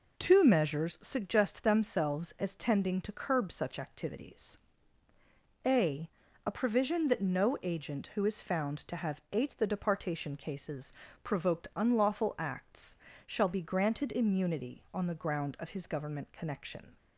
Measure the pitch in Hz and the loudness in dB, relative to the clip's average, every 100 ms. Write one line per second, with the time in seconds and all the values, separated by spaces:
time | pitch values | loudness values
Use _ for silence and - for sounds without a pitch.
0 | _ _ - 381 311 165 151 151 165 - | _ _ 6 8 10 8 4 0 -2 -4
1 | - 254 196 220 202 - 226 214 214 185 | -6 -4 2 2 2 0 2 2 2 0
2 | 151 147 170 - 196 - - 202 185 185 | 0 -2 -6 -4 -6 -2 0 2 2 -2
3 | - - - 262 190 - 131 - 131 - | -6 -10 0 0 0 -6 -6 -6 -10 -6
4 | 151 - - - - - _ _ _ _ | -6 -6 -14 -14 -16 -16 _ _ _ _
5 | _ _ _ _ _ _ 262 262 175 139 | _ _ _ _ _ _ 2 4 2 0
6 | 165 _ _ _ - - 247 233 262 339 | -8 _ _ _ -8 -2 2 2 2 0
7 | 302 - 190 185 214 285 180 170 147 143 | 2 2 2 4 2 2 -2 -4 -4 -6
8 | - - 202 - - 170 143 151 - 160 | -6 -2 0 -2 -2 -2 -2 -6 -6 -4
9 | 165 143 _ 208 277 - 208 202 - 196 | -4 -6 _ -2 -2 -2 -2 0 0 0
10 | - 165 151 151 - 143 - 139 - - | -2 -6 -6 -6 -8 -8 -8 -10 -12 -16
11 | - - - 196 175 165 - - 226 240 | -20 -16 -4 0 2 0 -4 -2 2 4
12 | 208 202 214 - 156 131 _ - - - | 4 2 -2 -2 -6 -6 _ -16 -16 -16
13 | - - - - 190 185 165 185 208 226 | -20 -20 -8 0 0 0 -2 0 0 0
14 | 277 - 220 190 180 156 123 123 _ 180 | -2 0 2 2 0 -2 -6 -12 _ -4
15 | 175 160 165 147 143 - 147 196 - 151 | -4 -2 -2 0 -2 -6 -8 -8 -6 -6
16 | 147 147 - - 160 143 - - - - | -4 -8 -8 -8 -6 -6 -10 -12 -16 -20
17 | _ | _